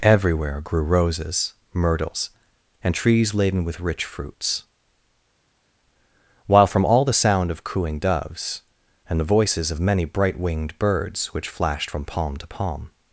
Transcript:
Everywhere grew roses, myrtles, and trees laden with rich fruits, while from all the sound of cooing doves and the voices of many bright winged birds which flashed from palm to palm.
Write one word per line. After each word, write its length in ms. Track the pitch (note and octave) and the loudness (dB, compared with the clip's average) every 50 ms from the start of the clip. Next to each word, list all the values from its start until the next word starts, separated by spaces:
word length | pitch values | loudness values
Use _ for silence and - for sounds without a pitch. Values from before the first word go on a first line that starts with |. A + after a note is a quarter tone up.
| - | 6
Everywhere 580 | G#2+ A2 G2+ F#2+ F2+ E2 D#2 D#2 D2 C#2+ C#2+ | 6 4 6 4 0 0 0 -2 -4 -6 -6
grew 200 | D#2 - - D#2+ | -6 -2 -2 -2
roses, 720 | D#2 D#2 F2+ F2+ F2 E2+ D#2+ D#2+ D#2 E2 - - - - _ _ _ _ - | 2 2 4 4 4 2 0 -4 -6 -6 -4 -4 -4 -6 _ _ _ _ -2
myrtles, 560 | F2+ E2+ E2+ E2 D#2+ D#2+ - - - - - _ _ _ _ _ _ _ _ _ _ - | 0 2 2 2 0 -2 -6 -6 -8 -8 -8 _ _ _ _ _ _ _ _ _ _ -4
and 120 | F#2 E2+ | -2 -2
trees 400 | - - A#2+ A#2 A2+ A2+ G#2 G#2 | 2 2 4 4 4 2 0 0
laden 280 | G2+ G2+ F#2+ F#2+ F#2 E2+ | 0 0 2 2 0 -2
with 160 | E2+ E2 - | -2 -6 -4
rich 240 | F2 F2 D#2 - - | -4 -6 -4 -6 -8
fruits, 600 | - - - D2 - - _ - - - - - _ _ _ _ _ _ _ _ _ _ _ _ _ _ _ _ _ _ _ _ _ _ _ _ _ _ _ _ _ _ _ _ _ _ _ _ | -10 -10 -12 -12 -12 -10 _ -6 -6 -6 -6 -10 _ _ _ _ _ _ _ _ _ _ _ _ _ _ _ _ _ _ _ _ _ _ _ _ _ _ _ _ _ _ _ _ _ _ _ _
while 180 | - G2 G2+ G2+ | 6 8 8 8
from 180 | F#2+ - G2+ F#2+ | 6 4 2 4
all 220 | D2+ A#2 B2+ C#3 | 4 4 4 4
the 80 | C3+ | 2
sound 380 | A#2 - - A2 G2+ F#2+ F2+ E2+ | 0 2 2 2 4 2 2 0
of 140 | E2 - _ | -4 -6 _
cooing 360 | - - G2 F2 D#2 D2+ D2+ | -6 -4 -4 -4 -4 -4 -2
doves 600 | F#2+ F#2+ F2 D2+ - - D#2+ - - - - - _ _ _ _ _ _ _ _ _ - | 0 0 0 0 -2 -8 -12 -12 -10 -10 -10 -12 _ _ _ _ _ _ _ _ _ -2
and 100 | E2+ D#2+ | -2 -2
the 140 | D#2 D#2+ G#2 | 2 4 4
voices 360 | A2 A2 G2+ - F2 D#2+ D#2 | 4 4 2 -2 -4 -4 -4
of 120 | E2 D#2 | -2 0
many 240 | F2+ G2+ G2+ F#2 E2+ | 0 0 2 0 -2
bright 320 | D2+ - G2 G2 F#2+ - - | -2 0 0 0 0 0 -2
winged 400 | F2+ F2 D#2+ D#2 D#2 D2+ - _ | -4 -2 -2 -2 -4 -6 -4 _
birds 560 | G#2 G#2 G2 D#2+ F2 F#2 - - - - - | 0 0 0 0 -4 -6 -6 -8 -8 -6 -6
which 160 | D#2+ - - | -8 -8 -8
flashed 400 | - - F2 D#2 C#2+ - - | -4 -2 -2 -2 -2 -4 -6
from 180 | - - D2+ C#2+ | -8 -6 -8 -8
palm 320 | - - F2 E2 D2 C#2 | -6 -4 -4 -4 -4 -6
to 80 | - - | -8 -12
palm. 460 | - - - G2 F2+ D#2 C#2+ D2 - _ _ _ _ | -14 -8 -6 -6 -4 -4 -8 -12 -14 _ _ _ _